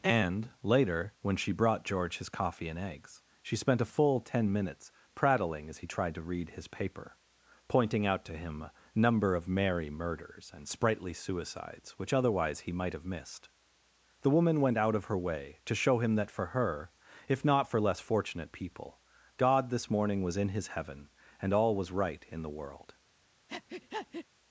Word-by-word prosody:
And, 110 0 +3
later, 100 -5 +3
when 100 -2 0
she - - 0
brought 110 -1 +2
George 90 -3 -1
his - - -9
coffee 85 - -3
and 80 +1 -7
eggs, 95 0 -10 0.2
she - - -3
spent 125 +3 +3
a - - +3
full 140 +2 +4
ten 115 -4 0
minutes 100 -2 -3 0.2
prattling 80 -2 +2
as - - -12
he - - -11
tried - - -2
to - - -7
read 85 -1 -5
his - - -12
paper, - - -8 0.5
pointing 110 -4 +3
out 95 -2 +1
to 80 - -9
him 80 -2 -8
a 80 - -12 0.2
number 110 -4 +5
of 85 +1 -4
merry 95 -5 +1
murders 80 +1 -8
and 75 - -16
sprightly 100 -7 0
suicides 85 -3 -8
which 95 +9 -4
otherwise 95 - +2
he 90 - -7
might 90 0 -3
have 90 - -9
missed. 90 -3 -9 0.7
The 135 - +5
woman 160 -1 +5
went 125 -4 +4
out 110 +1 +4
of 100 -3 -2
her 100 - -1
way 80 -6 -5
to - - -1
show 125 -3 +4
him 115 -2 +3
that 105 -2 0
for - - -4
her, - - -1 0.4
if 135 0 0
not 140 -2 +5
for 115 - +2
less 100 -3 +2
fortunate - - -2
people, - - -12 0.4
God 130 0 +5
this 120 -1 -2
morning 105 -2 +1
was 90 -1 -2
in 100 0 +1
His 100 -1 -4
heaven 70 +1 -9 0.3
and 95 +1 0
all 110 0 +5
was 95 -2 -3
right 90 -5 -2
in 80 0 -8
the 80 - -7
world. 70 -2 -12
100 Hz, 185 wpm, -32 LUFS, 85-115 Hz, 0.7 s, number